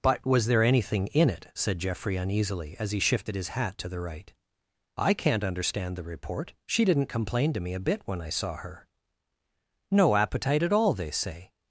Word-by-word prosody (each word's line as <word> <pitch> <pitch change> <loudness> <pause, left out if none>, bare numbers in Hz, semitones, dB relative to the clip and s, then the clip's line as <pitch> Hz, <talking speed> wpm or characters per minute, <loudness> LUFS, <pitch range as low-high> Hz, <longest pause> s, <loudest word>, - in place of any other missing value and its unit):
"But 130 -1 +2
was 125 -4 +3
there 120 -2 +5
anything 110 -5 +2
in 155 +4 +4
it?" - - -7
said 95 -5 -1
Geoffrey 95 +2 -3
uneasily, 95 -3 -2
as 105 -2 -3
he 105 - -1
shifted 105 -2 +1
his 95 -2 -4
hat 110 -6 -3
to 90 - -6
the 90 -1 -7
right. 85 +1 -9 0.6
"I - - +4
can't 105 -1 +1
understand 90 0 -2
the 90 - -8
report. 85 0 -8
She 230 - +3
didn't 155 -8 +4
complain 120 +6 -1
to - - -3
me 90 +1 -5
a 95 - -4
bit 95 - -1
when 95 -3 -5
I 80 - -9
saw - - -2
her." - - -13 1.0
"No 195 - +6
appetite 135 +8 +2
at 175 +4 +2
all, 215 -2 +5
they 85 -5 -6
say." 85 +4 -4
105 Hz, 200 wpm, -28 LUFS, 90-130 Hz, 1.0 s, No